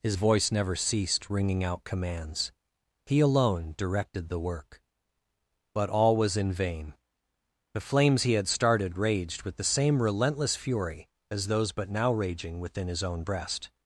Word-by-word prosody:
His 110 -3 0
voice 105 +2 +4
never 100 -4 0
ceased 95 -1 0
ringing 100 -2 0
out 90 -1 -4
commands. 85 -4 -4 0.5
He 140 - +3
alone 120 - +3
directed 95 -2 -4
the 90 - -4
work. 85 -3 -8 0.9
But 105 -1 -1
all 110 +1 +5
was 105 -2 +1
in 100 -2 0
vain. 85 -5 -4 0.8
The - - -4
flames 140 -1 +4
he 125 -2 +3
had 100 -3 +1
started 100 -5 +2
raged 95 -5 -1
with 95 - -8
the 100 - -8
same 140 - +3
relentless 125 +6 +1
fury 90 -11 -4 0.2
as 100 -1 -3
those 110 -1 +1
but 100 +1 -6
now 110 +5 +1
raging 90 -6 -4
within 90 +2 -6
his 90 -1 -3
own 85 -3 -4
breast. - - -5
100 Hz, 160 wpm, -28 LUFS, 90-110 Hz, 0.9 s, all